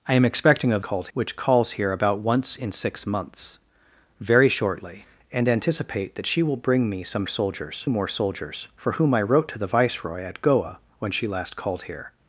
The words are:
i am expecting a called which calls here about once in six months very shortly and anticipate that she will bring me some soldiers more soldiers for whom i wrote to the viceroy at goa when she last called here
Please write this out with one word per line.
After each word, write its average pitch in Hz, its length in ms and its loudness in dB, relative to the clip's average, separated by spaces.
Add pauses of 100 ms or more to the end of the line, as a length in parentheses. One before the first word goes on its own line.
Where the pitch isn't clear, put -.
i 135 80 4
am 127 100 8
expecting 135 480 4
a 104 80 2
called 90 340 -4
which 120 200 -4
calls 123 360 2
here 101 200 -2
about 101 280 2
once 117 360 0
in 113 160 -6
six - 360 -6
months - 500 -6 (640)
very 117 260 6
shortly 95 600 -2 (260)
and 123 160 2
anticipate 117 680 -2
that 101 120 -6
she 170 160 0
will 147 140 0
bring 127 300 2
me 95 160 -4
some 104 240 -2
soldiers 92 600 -4
more 104 200 0
soldiers - 680 -4
for - 160 -2
whom 156 220 2
i 110 80 2
wrote 135 260 2
to - 100 -12
the 101 80 -2
viceroy 92 560 0
at 90 200 -12
goa 107 360 2 (220)
when 107 100 -4
she - 160 -4
last 92 300 -6
called 90 260 -6
here - 300 -14 (160)